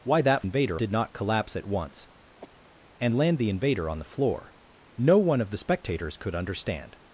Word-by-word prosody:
Why 155 Hz, +5 st, +4 dB
that 135 Hz, 0 st, +4 dB
invader 130 Hz, +7 st, 0 dB
did 110 Hz, -4 st, -2 dB
not 110 Hz, +1 st, 0 dB
collapse 110 Hz, +1 st, 0 dB
at -, -, -7 dB
once, 95 Hz, -7 st, -3 dB, 0.9 s
and 120 Hz, 0 st, +2 dB
land 160 Hz, +3 st, +3 dB
the 115 Hz, -, +1 dB
invader 95 Hz, -, 0 dB
on 80 Hz, 0 st, -5 dB
the 80 Hz, -, -10 dB
floor, -, -, -2 dB, 0.4 s
no 165 Hz, -, +7 dB
one 160 Hz, -, +4 dB
of 105 Hz, -3 st, -3 dB
the 105 Hz, -, -5 dB
spectators 90 Hz, -, -2 dB
could -, -, -6 dB
understand! 85 Hz, -2 st, -5 dB
110 Hz, 185 wpm, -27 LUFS, 95-140 Hz, 0.9 s, no